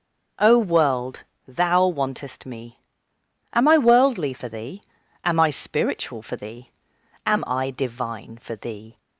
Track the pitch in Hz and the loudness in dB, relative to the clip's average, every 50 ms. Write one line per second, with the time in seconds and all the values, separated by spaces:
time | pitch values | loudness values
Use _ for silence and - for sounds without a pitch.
0 | _ _ _ _ _ _ _ - 208 220 240 240 214 175 170 165 156 139 131 123 | _ _ _ _ _ _ _ 2 4 6 6 6 4 4 4 4 4 4 2 0
1 | 123 131 127 - - _ _ _ _ - 127 143 175 175 175 180 185 185 165 143 | -4 -8 -10 -14 -18 _ _ _ _ -12 -2 -2 0 2 4 2 2 2 2 0
2 | 135 135 131 - - 135 - - - - 120 113 117 117 _ _ _ _ _ _ | -2 -2 -4 -8 -8 -10 -10 -10 -10 -10 -10 -10 -12 -14 _ _ _ _ _ _
3 | _ _ _ _ _ _ _ _ _ _ - 233 254 294 320 311 233 233 240 247 | _ _ _ _ _ _ _ _ _ _ -2 0 4 4 4 6 6 6 6 6
4 | 262 277 240 190 156 139 127 - - 113 113 110 110 127 175 202 _ _ _ _ | 6 4 2 -2 -4 -6 -4 -6 -8 -8 -8 -8 -8 -8 -10 -12 _ _ _ _
5 | _ _ _ _ - 175 165 165 160 156 143 - - - - 147 180 262 269 - | _ _ _ _ -4 0 2 2 2 2 2 -2 -4 -2 -2 -2 0 0 -2 -6
6 | - - 131 110 107 - 127 113 107 107 117 120 127 _ _ _ _ _ _ _ | -8 -10 -10 -12 -8 -8 -8 -8 -8 -12 -12 -12 -16 _ _ _ _ _ _ _
7 | _ _ _ _ _ 208 214 208 - - 127 131 135 135 127 - 139 120 117 120 | _ _ _ _ _ -2 -2 -2 -2 -2 -2 -2 -2 -4 -2 -4 -4 -4 -2 -6
8 | 123 117 117 104 90 - 113 117 _ - 117 104 - 120 110 104 110 110 110 _ | -6 -4 -4 -10 -12 -16 -18 -16 _ -10 -10 -8 -6 -8 -8 -8 -12 -18 -20 _
9 | _ _ _ | _ _ _